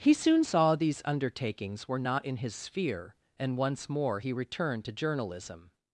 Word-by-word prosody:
He 300 +2 +9
soon 320 +1 +6
saw 160 - +5
these 155 -2 0
undertakings 120 -7 -3
were 130 0 -1
not 130 +2 0
in 135 -2 -4
his 120 -4 -5
sphere, 180 +11 -4 0.2
and 130 -1 -2
once 135 +1 -1
more 140 -8 -1
he 130 +5 -4
returned 125 - -3
to 120 - -7
journalism. 95 - -4
135 Hz, 170 wpm, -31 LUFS, 115-155 Hz, 0.2 s, He